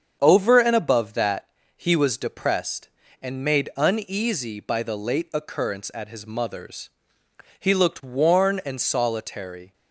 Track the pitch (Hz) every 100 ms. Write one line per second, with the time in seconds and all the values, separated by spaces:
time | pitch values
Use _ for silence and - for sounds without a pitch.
0 | _ _ 147 190 196 247 233 233 151 123
1 | 107 117 104 98 _ _ _ _ 170 170
2 | 143 - 120 - 143 98 - - - _
3 | _ _ 131 131 143 151 135 - 156 214
4 | - 196 233 165 120 104 - 117 113 104
5 | 107 143 170 151 - - 120 98 - 117
6 | 107 110 104 113 113 92 90 - - _
7 | _ _ _ - - _ 190 190 175 -
8 | 131 127 160 180 190 196 143 131 - 131
9 | 120 113 - - 92 90 92 _ _